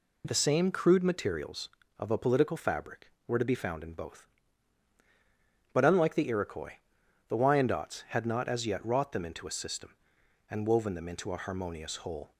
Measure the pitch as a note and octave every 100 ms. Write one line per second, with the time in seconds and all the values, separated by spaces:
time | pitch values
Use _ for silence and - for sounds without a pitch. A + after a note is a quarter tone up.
0 | _ _ - A#2 D3+ D3+ F#3 - E3+ F#3
1 | F3+ F3 - E2 C#2+ - - _ _ -
2 | G#2 A2 B2+ C3 D3+ E3 - D#2 - -
3 | - _ - A#2+ A#2+ B2+ F#2+ D#2+ E2 E2
4 | D#2+ - _ _ _ _ _ _ _ _
5 | _ _ _ _ _ _ _ - C#3 F#3
6 | D#3+ - C3+ A2 F#2+ - - - _ _
7 | _ _ _ A#2 C3 C#3+ B2 E2+ - -
8 | - A#2+ A2+ A2+ B2 B2 A#2 F#2+ A2 B2+
9 | C#3+ G#2+ E2+ E2 F2 - - - - _
10 | _ _ _ _ _ G#2+ G#2+ A2+ G#2+ F2
11 | E2+ E2+ G#2 F2+ - F#2+ F2+ E2 D#2+ -
12 | F#2+ D#2 -